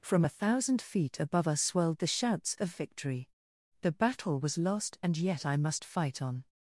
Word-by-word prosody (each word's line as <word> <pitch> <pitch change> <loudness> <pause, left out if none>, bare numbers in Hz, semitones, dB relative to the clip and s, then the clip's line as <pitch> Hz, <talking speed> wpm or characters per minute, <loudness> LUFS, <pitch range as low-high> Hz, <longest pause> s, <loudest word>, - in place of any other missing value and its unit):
From 180 -4 +4
a 150 - +3
thousand 240 - +2
feet 160 -11 -2
above 170 +3 +1
us 150 -2 +3
swelled 165 -4 +2
the 175 - 0
shouts 230 0 +1
of 185 -4 -2
victory. 135 -4 -6 0.5
The 175 - +2
battle 195 - +1
was 150 +2 -1
lost, 195 +5 0
and 175 -2 +2
yet 165 -3 -1
I 140 0 +1
must 150 +1 0
fight 150 -7 -3
on. 130 0 -5
170 Hz, 190 wpm, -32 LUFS, 145-190 Hz, 0.5 s, From